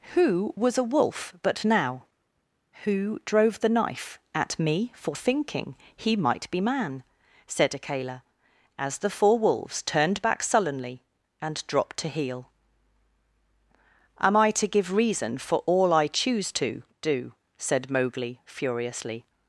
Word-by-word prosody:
"Who 205 - +3
was 250 +4 +1
a - - +4
wolf 250 -6 0
but 190 +2 0
now? 150 - +2 0.8
Who 205 +1 -1
drove 215 0 +4
the 225 - +2
knife 230 0 -1
at - - -1
me 170 +10 0
for 160 - -6
thinking 270 - -2 0.2
he 225 0 +1
might 195 - 0
be 180 - -2
Man?" 205 - -2 0.4
said - - +2
Akela, 130 -3 -6 0.6
as 140 0 -3
the 205 -1 -1
four 205 +4 +5
wolves 220 - 0
turned 170 +7 +2
back 225 - +1
sullenly 130 - 0 0.4
and 155 0 -5
dropped 145 - -1
to 165 - -2
heel. 130 -4 -6 1.7
"Am 195 +2 +4
I 215 0 +7
to 215 0 +2
give 200 -2 +1
reason 195 - +1
for - - 0
all 180 0 +5
I 155 -1 +6
choose 215 - +1
to, - - -2 0.2
do?" 135 -6 -2 0.2
said 135 -2 -1
Mowgli 125 -2 -2
furiously. 120 -3 -5
175 Hz, 140 wpm, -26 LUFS, 135-215 Hz, 1.7 s, I